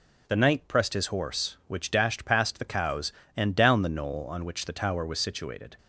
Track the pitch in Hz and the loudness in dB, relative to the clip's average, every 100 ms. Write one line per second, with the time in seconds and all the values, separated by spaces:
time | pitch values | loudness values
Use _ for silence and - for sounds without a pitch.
0 | _ _ _ 104 131 151 _ 127 107 101 | _ _ _ 4 4 4 _ 2 2 -2
1 | - 98 78 - - - _ 95 - 107 | -2 -4 -4 -6 -6 -8 _ -8 0 2
2 | 113 - - 113 110 - - 101 82 73 | 2 -2 2 2 2 -4 -6 -2 -2 -2
3 | - - _ - 104 92 120 117 90 78 | -6 -12 _ -2 0 6 6 6 2 -2
4 | 71 73 65 85 85 - - - 101 87 | -4 -6 -6 -6 -6 -6 -8 -4 -2 -2
5 | 80 80 - - 73 53 - - | -4 -4 -6 -6 -10 -10 -14 -20